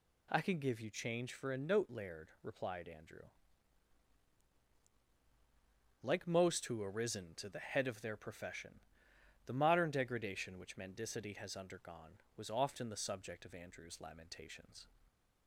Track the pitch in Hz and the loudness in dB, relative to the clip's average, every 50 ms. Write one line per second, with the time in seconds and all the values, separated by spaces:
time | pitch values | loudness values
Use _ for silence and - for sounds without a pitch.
0 | _ _ _ _ _ - - 156 - - 185 156 139 135 120 110 113 107 - - | _ _ _ _ _ 2 2 4 4 4 2 2 2 0 0 0 -4 -8 -6 -4
1 | - 123 113 120 127 123 - - - 135 131 131 139 160 196 214 - - 131 113 | -2 -2 -2 -2 -2 -4 -6 -6 -4 -2 -2 -2 2 4 4 4 4 4 -2 -4
2 | 101 92 82 80 80 - - - - 101 - - 113 98 92 90 85 85 82 78 | -4 -4 -4 -8 -10 -14 -16 -10 -10 -10 -6 -4 -4 -2 -2 -4 -6 -8 -10 -12
3 | 80 - - - - - _ - _ - - _ _ _ _ _ _ _ - _ | -14 -16 -16 -16 -16 -18 _ -20 _ -20 -20 _ _ _ _ _ _ _ -20 _
4 | _ _ _ _ _ _ _ _ _ _ _ _ _ _ _ _ _ - _ _ | _ _ _ _ _ _ _ _ _ _ _ _ _ _ _ _ _ -20 _ _
5 | _ _ _ _ _ _ _ _ - _ _ - _ _ _ _ _ _ _ _ | _ _ _ _ _ _ _ _ -20 _ _ -20 _ _ _ _ _ _ _ _
6 | - 117 156 185 - 180 170 170 175 175 160 - - - 123 110 101 98 98 110 | 2 4 4 4 4 6 8 10 10 10 8 4 0 0 0 0 0 0 0 0
7 | 117 120 113 101 90 82 80 - - 101 - 156 - - - 143 131 131 113 - | 0 2 0 -2 -4 -6 -10 -8 -8 -6 -6 -6 -6 2 2 4 4 2 -2 -2
8 | - 113 107 - - 117 - - - 92 - - - - 95 101 - - - - | -4 -4 -4 -4 -6 -10 -8 -6 -6 -6 -6 -6 -8 -10 -14 -18 -20 -20 -20 -20
9 | - - - - - - - _ - - 117 135 147 156 170 175 175 160 139 139 | -20 -20 -20 -20 -20 -20 -20 _ -8 -4 2 6 8 8 8 8 6 4 4 2
10 | 127 123 123 117 113 101 95 - - 101 92 90 90 - - - 95 95 92 104 | 2 2 0 0 0 -2 -2 -2 -4 -6 -6 -10 -10 -10 -8 -8 -8 -6 -4 -4
11 | 113 - - 117 104 107 101 - 113 95 - 98 98 92 95 92 - 90 85 82 | -4 -2 -4 -4 -4 -4 -6 -6 -6 -6 -6 -6 -6 -8 -10 -10 -10 -12 -12 -12
12 | 80 80 87 - - - _ - 110 98 107 120 135 143 - - 127 113 104 - | -12 -16 -18 -20 -20 -16 _ -10 -6 0 4 4 4 4 2 -4 -6 -4 -4 -4
13 | - - 101 95 - - 87 - - 92 - 87 87 90 - - 82 85 - - | -2 -2 -2 -4 -4 -10 -10 -8 -10 -12 -10 -10 -12 -12 -12 -14 -12 -12 -12 -10
14 | 85 80 78 80 82 87 - - 73 - - - - - - - - - - - | -10 -10 -10 -12 -12 -12 -12 -12 -10 -12 -12 -14 -14 -16 -18 -18 -18 -20 -20 -20
15 | - - _ _ _ _ _ _ _ | -20 -20 _ _ _ _ _ _ _